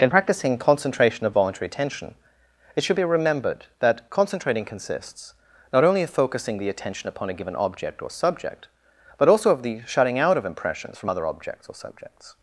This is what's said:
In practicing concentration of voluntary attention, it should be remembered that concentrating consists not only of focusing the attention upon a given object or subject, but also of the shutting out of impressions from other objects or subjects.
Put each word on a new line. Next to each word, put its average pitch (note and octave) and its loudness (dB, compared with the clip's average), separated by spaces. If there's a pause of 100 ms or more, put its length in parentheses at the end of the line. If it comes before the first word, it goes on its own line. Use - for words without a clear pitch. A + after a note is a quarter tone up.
In B2+ 6
practicing D3+ 2
concentration B2+ 2
of G2+ 0
voluntary F#2+ 2
attention, - -6 (600)
it C#3+ 0
should F#3 0
be F#3+ 0
remembered D#3 0 (160)
that - 2
concentrating D3+ 0
consists - -10 (400)
not C3 6
only F#3+ 4
of E3 -4
focusing B2+ -2
the G2+ -4
attention G2 -8
upon G2 -6
a F#2 -6
given F2 -8
object D#2 -4
or - -10
subject, - -4 (520)
but D3 6
also G#3+ 4
of C#3+ 2
the A2+ -4
shutting B2+ 2
out E3+ 4
of A#2 -2
impressions - -8
from G2+ -4
other F2+ -2
objects - -10
or - -16
subjects. - -18 (100)